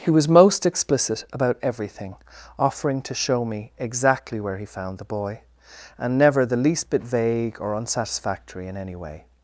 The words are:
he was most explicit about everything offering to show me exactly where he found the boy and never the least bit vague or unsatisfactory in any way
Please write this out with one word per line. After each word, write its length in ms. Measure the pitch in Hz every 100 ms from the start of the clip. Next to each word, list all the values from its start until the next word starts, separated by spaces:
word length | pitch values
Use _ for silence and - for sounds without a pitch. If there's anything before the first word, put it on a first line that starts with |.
he 60 | -
was 180 | 156 151
most 380 | 170 196 190
explicit 600 | 175 - - 135 - 110 -
about 280 | 131 127 123
everything 540 | 135 117 104 - 98 - - - - -
offering 460 | 139 - 151 135
to 100 | -
show 320 | 127 - 123
me 260 | 117 107 110 -
exactly 600 | 120 120 135 131 - 113
where 180 | 101 95
he 80 |
found 320 | 104 - 95 95
the 80 |
boy 360 | 101 107 101 110 _ _ - - - -
and 180 | 123 127
never 260 | 147 139
the 140 | 123 120
least 320 | 143 170 -
bit 140 | 147
vague 560 | 120 120 117 117 117 -
or 160 | 101 107
unsatisfactory 880 | 117 123 110 - 104 95 - 92 92
in 120 | 95
any 180 | 95 90
way 300 | 80 78 - _